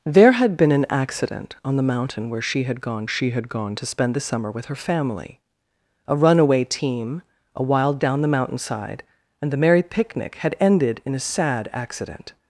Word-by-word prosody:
There 195 +11 +9
had 245 -8 +2
been 160 -3 +5
an 140 -1 +3
accident 135 -1 -4
on 135 0 -2
the 135 - +1
mountain 125 -3 -3
where 115 -1 -5
she 135 +3 -1
had 125 -1 -5
gone 110 -2 -6
she 125 +1 -1
had 120 -1 -5
gone 105 -2 -6
to 120 +3 -7
spend 120 0 -1
the 140 - -2
summer 115 -6 -4
with 115 +3 -9
her 140 - -8
family. 135 - -4 0.7
A 145 - 0
runaway 150 -4 +5
team, 130 +4 -4 0.3
a 130 - -2
wild 140 +1 +2
down 135 +2 +1
the 150 - +1
mountainside, 130 -4 -3 0.4
and 145 - -2
the 140 - -2
merry 170 +3 +6
picnic 225 +6 -5
had 160 -2 -3
ended 185 - +3
in 135 - -4
a 135 - -3
sad 135 - -2
accident. 125 -1 -9
135 Hz, 190 wpm, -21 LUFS, 120-150 Hz, 0.7 s, There